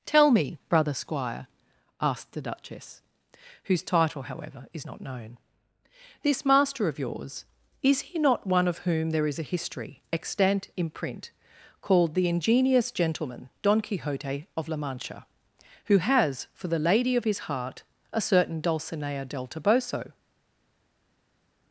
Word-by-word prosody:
"Tell 300 Hz, -1 st, +7 dB
me, 165 Hz, -, +2 dB
brother 155 Hz, -4 st, +3 dB
squire," 65 Hz, -, -4 dB, 0.5 s
asked -, -, -1 dB
the -, -, -7 dB
duchess -, -, -10 dB, 0.6 s
(whose 185 Hz, -3 st, +1 dB
title, 165 Hz, -5 st, +1 dB
however, -, -, -10 dB
is -, -, -8 dB
not -, -, -12 dB
known), 120 Hz, -3 st, -10 dB, 0.8 s
"this 290 Hz, -1 st, +1 dB
master 275 Hz, -5 st, +4 dB
of 150 Hz, -2 st, -3 dB
yours, 70 Hz, -, -6 dB, 0.4 s
is 275 Hz, 0 st, +4 dB
he 345 Hz, -, -7 dB
not 270 Hz, -8 st, +3 dB
one 180 Hz, -1 st, +3 dB
of 170 Hz, -, -2 dB
whom 160 Hz, -2 st, 0 dB
there 155 Hz, -1 st, +1 dB
is 150 Hz, +2 st, -3 dB
a 155 Hz, -, -7 dB
history 175 Hz, -1 st, -5 dB
extant 190 Hz, +4 st, +1 dB
in 170 Hz, -3 st, -1 dB
print, -, -, -8 dB, 0.5 s
called 175 Hz, -5 st, +3 dB
'The 180 Hz, -1 st, +2 dB
Ingenious 240 Hz, +9 st, +3 dB
Gentleman, 155 Hz, -7 st, -3 dB
Don 210 Hz, +2 st, +4 dB
Quixote 145 Hz, -, -4 dB
of 160 Hz, 0 st, -4 dB
La 160 Hz, -, -3 dB
Mancha,' 135 Hz, -4 st, -7 dB, 0.6 s
who 200 Hz, -1 st, +6 dB
has 200 Hz, -, +2 dB
for 180 Hz, -, -7 dB
the 165 Hz, -1 st, 0 dB
lady 230 Hz, +10 st, +3 dB
of 240 Hz, -, +1 dB
his 210 Hz, -2 st, 0 dB
heart 130 Hz, -2 st, -5 dB, 0.3 s
a 225 Hz, -, 0 dB
certain 180 Hz, -6 st, +3 dB
Dulcinea 150 Hz, -4 st, -3 dB
del 130 Hz, -1 st, -7 dB
Toboso?" 220 Hz, -, 0 dB
170 Hz, 145 wpm, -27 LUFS, 150-215 Hz, 0.8 s, Tell